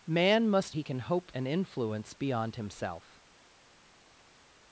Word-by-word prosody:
Man 195 +7 +6
must 195 -5 +2
he 155 - -3
can 140 -3 -5
hope 175 +5 -2
an 130 +1 -3
influence 115 - -3
beyond 115 -5 -2
himself. 105 -3 -8
140 Hz, 115 wpm, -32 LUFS, 115-180 Hz, -, Man